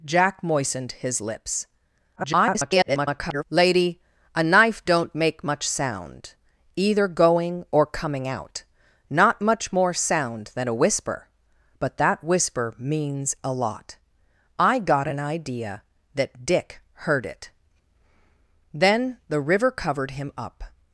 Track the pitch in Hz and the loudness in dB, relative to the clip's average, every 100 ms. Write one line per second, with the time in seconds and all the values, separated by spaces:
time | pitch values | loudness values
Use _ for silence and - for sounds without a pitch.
0 | 151 170 185 - 170 151 135 131 123 - | 2 2 2 0 0 0 0 -4 -8 -6
1 | 131 123 107 110 - - - _ _ _ | -4 -4 -6 -8 -8 -8 -8 _ _ _
2 | _ - 135 165 202 185 - 185 - 139 | _ -10 -2 2 2 0 2 2 4 0
3 | 143 143 175 143 - 160 180 180 175 170 | 0 -4 -4 -6 0 2 4 4 0 -4
4 | _ _ _ 165 160 190 226 214 - 170 | _ _ _ -2 4 6 4 0 2 2
5 | 160 151 160 - 160 147 - - 135 101 | 2 0 -2 0 -6 -6 -6 -4 -4 -6
6 | 82 65 - _ _ _ _ - 202 214 | -12 -18 -20 _ _ _ _ -2 0 2
7 | 196 160 170 170 170 175 - - 147 - | 0 4 4 4 0 -8 0 2 2 -2
8 | 160 139 131 120 73 - _ _ _ _ | -6 -4 -6 -8 -10 -18 _ _ _ _
9 | _ 147 208 - 208 220 - 185 180 170 | _ 4 4 4 0 0 0 0 0 -2
10 | - 170 127 117 104 - 123 117 170 - | -2 -2 -2 -8 -10 -6 -4 2 0 0
11 | - - _ _ _ _ _ _ 131 - | -6 -10 _ _ _ _ _ _ -6 0
12 | 151 196 156 180 - - 117 113 131 156 | 0 0 0 0 0 -4 -6 -6 -4 -4
13 | 147 139 139 - 135 127 117 107 - - | -4 -6 -6 -6 -6 -2 -4 -6 -18 -20
14 | _ _ _ _ _ - 185 254 165 143 | _ _ _ _ _ 0 0 2 2 0
15 | 143 143 147 165 147 123 107 98 _ _ | 0 -6 -6 -6 -8 -8 -8 -10 _ _
16 | _ 135 127 - 123 175 - - _ - | _ -4 -4 -6 0 0 0 -20 _ -10
17 | - 139 98 - - _ _ _ _ _ | -2 -2 -2 -14 -20 _ _ _ _ _
18 | _ _ _ _ _ _ _ 151 185 220 | _ _ _ _ _ _ _ 2 4 4
19 | 254 240 _ 151 139 196 254 254 170 139 | -2 -6 _ -4 2 2 2 0 -4 -4
20 | 135 135 143 - 117 _ - _ _ | -4 -6 -10 -8 -12 _ -16 _ _